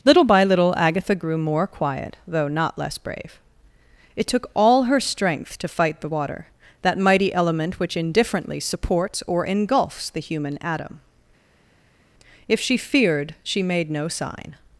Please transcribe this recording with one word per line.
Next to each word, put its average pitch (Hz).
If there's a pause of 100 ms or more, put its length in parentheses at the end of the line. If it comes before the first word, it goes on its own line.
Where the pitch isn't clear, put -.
Little 320
by 196
little 180
Agatha 170
grew 165
more 156
quiet, - (100)
though 160
not 156
less 147
brave. - (760)
It 220
took -
all 240
her 262
strength -
to 180
fight 160
the 151
water 147 (340)
that 180
mighty 190
element 165
which 175
indifferently 165
supports 175
or 175
engulfs 208
the 160
human 147
atom. 156 (1500)
If 214
she 247
feared, 160
she -
made 175
no 151
sign. - (240)